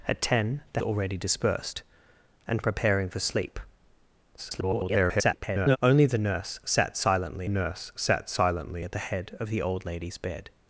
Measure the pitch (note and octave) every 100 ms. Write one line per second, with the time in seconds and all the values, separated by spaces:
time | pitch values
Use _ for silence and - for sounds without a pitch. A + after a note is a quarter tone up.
0 | - - - A#2+ G#2+ C#3+ - - - G#2
1 | F#2+ F#2+ F#2+ - A2 F#2 - - - _
2 | _ _ _ _ - A2+ A2+ G#2 A2 G2
3 | F#2+ F#2+ - A2 - - - _ _ _
4 | _ _ _ - - - F#2+ F#2+ F#2 G2+
5 | F2+ G2+ G2 - - G2 G2 C3 B2+ C#3+
6 | C#3+ A#2+ G#2 F2 - - - - - -
7 | - F#2 F2+ - F2+ G2+ E2+ E2+ - -
8 | - - - - F2+ F2 - F2 E2+ G2+
9 | - F#2+ F#2+ - A2 G#2+ F2 F#2 F#2 E2+
10 | F2 - F#2+ D#2+ - _